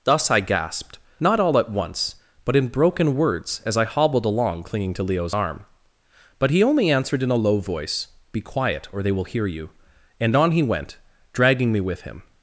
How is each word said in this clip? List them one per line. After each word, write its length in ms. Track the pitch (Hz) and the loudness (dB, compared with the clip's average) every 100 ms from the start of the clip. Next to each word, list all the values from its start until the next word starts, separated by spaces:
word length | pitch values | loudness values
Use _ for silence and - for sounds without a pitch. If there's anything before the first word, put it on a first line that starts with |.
Thus 280 | - 151 - | 2 2 2
I 80 | 113 | 0
gasped, 580 | 95 92 80 - - - _ _ | 2 -2 -2 -10 -14 -20 _ _
not 200 | 165 220 | 0 2
all 200 | 180 135 | 4 2
at 100 | - | 2
once, 460 | 101 85 92 - - _ _ | -2 -4 -6 -8 -8 _ _
but 120 | - | 0
in 140 | 135 127 | 0 2
broken 460 | 127 170 180 156 | 2 2 2 0
words, 460 | 131 156 87 - - - | 2 0 -2 -6 -8 -2
as 100 | 113 | -2
I 80 | |
hobbled 400 | 110 - 151 127 | -2 0 2 2
along 380 | 110 110 117 85 | 0 0 -2 -4
clinging 320 | 82 110 95 | -6 -4 -4
to 80 | 90 | -4
Leo's 320 | 95 90 87 | -2 -2 -2
arm. 320 | 104 90 73 - _ _ _ _ _ _ _ | -4 -4 -8 -16 _ _ _ _ _ _ _
But 120 | 135 | 2
he 120 | 170 | 4
only 260 | 226 302 180 | 4 4 2
answered 320 | 135 131 135 | 2 0 -2
in 100 | 127 | 0
a 140 | 120 | 2
low 140 | 107 104 | 2 2
voice 480 | 92 82 76 - - - _ | -2 -6 -6 -8 -10 -20 _
"Be 100 | 110 | -10
quiet, 460 | - 139 127 73 - | -6 -4 -2 -4 -6
or 100 | 101 | -4
they 80 | 98 | 0
will 140 | 95 | 0
hear 200 | 90 117 | -2 -4
you," 260 | 104 80 78 _ _ _ _ _ | -4 -6 -12 _ _ _ _ _
and 160 | 113 127 | 2 4
on 160 | 165 | 4
he 100 | 165 | 2
went, 360 | 135 85 - - _ _ _ | 0 -2 -4 -16 _ _ _
dragging 400 | - 127 131 123 | 2 4 4 2
me 80 | 107 | 0
with 220 | 92 85 | -2 -6
him. 200 | - 55 - _ | -10 -16 -20 _